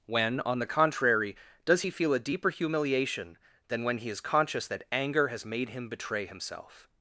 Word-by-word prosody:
When, 115 Hz, +3 st, +2 dB
on 125 Hz, +1 st, -1 dB
the 120 Hz, -, -1 dB
contrary, 125 Hz, -10 st, +4 dB, 0.3 s
does 175 Hz, +2 st, +5 dB
he 190 Hz, -, -1 dB
feel 165 Hz, -4 st, +1 dB
a -, -, +3 dB
deeper 175 Hz, -, 0 dB
humiliation 140 Hz, -, -1 dB, 0.3 s
than 115 Hz, 0 st, -3 dB
when 120 Hz, 0 st, 0 dB
he 115 Hz, +1 st, -8 dB
is 100 Hz, -3 st, -6 dB
conscious 155 Hz, 0 st, +2 dB
that -, -, -6 dB
anger 140 Hz, +3 st, +2 dB
has 120 Hz, -2 st, -8 dB
made 115 Hz, +2 st, -4 dB
him 120 Hz, -1 st, -9 dB
betray 105 Hz, -3 st, -4 dB
himself? 95 Hz, +1 st, -11 dB
125 Hz, 190 wpm, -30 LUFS, 115-150 Hz, 0.3 s, does